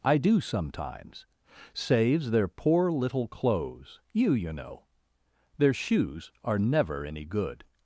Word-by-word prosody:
I 145 +2 +5
do 200 +7 +4
sometimes. 65 - -7 0.5
Saves 125 +3 +2
their 110 -4 +3
poor 170 - +2
little 130 -4 -1
clothes, 65 -8 -3
you 225 -5 +3
you 90 -10 -2
know. 75 - -12 0.7
Their 140 -2 +5
shoes - - -1
are 105 - 0
never 100 - +1
any 75 +1 -9
good." 100 +5 -4
115 Hz, 130 wpm, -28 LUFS, -, 0.7 s, I